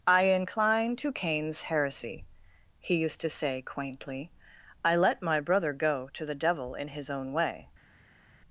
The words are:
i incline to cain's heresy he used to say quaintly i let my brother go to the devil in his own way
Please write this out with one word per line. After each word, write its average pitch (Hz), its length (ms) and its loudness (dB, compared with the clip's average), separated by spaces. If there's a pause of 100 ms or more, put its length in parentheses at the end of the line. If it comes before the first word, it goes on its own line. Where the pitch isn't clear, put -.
i 185 160 6
incline 214 720 2
to 196 160 -2
cain's 156 500 -2
heresy 139 640 -2 (540)
he - 160 0
used 160 260 0
to 160 80 0
say 135 320 0
quaintly 135 680 -8 (520)
i 170 120 4
let 190 260 2
my 160 200 0
brother 165 320 2
go 139 420 0
to 160 100 -6
the 147 80 -4
devil 143 400 0
in 143 140 -8
his 143 240 -6
own 135 220 -4
way 131 360 -2 (800)